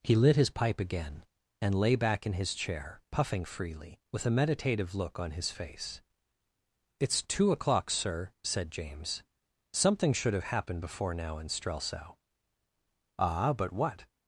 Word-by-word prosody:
He 115 - +6
lit 140 +7 +9
his 140 -6 +6
pipe 115 -2 0
again 85 -5 -5 0.4
and 100 -1 +2
lay 110 +6 +5
back 110 -4 +1
in 105 - -1
his 95 0 -1
chair, - - -5
puffing 95 -5 0
freely, 80 -4 -9
with - - -4
a 120 - +3
meditative 125 - +1
look 90 -3 -4
on 85 -2 -4
his 90 +3 -2
face. - - -8 1.0
"It's - - +3
two 200 +1 +3
o'clock, - - +2
sir," 85 +3 0
said 80 - -1
James. 80 0 -6 0.5
"Something 190 -6 +5
should 120 -2 +1
have 95 -4 -1
happened 85 -1 -3
before 85 +1 -4
now 80 -2 -6
in 80 0 -10
Strelsau." - - -4 1.0
"Ah, - - +3
but - - -3
what?" - - -2
95 Hz, 155 wpm, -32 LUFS, 85-115 Hz, 1.0 s, lit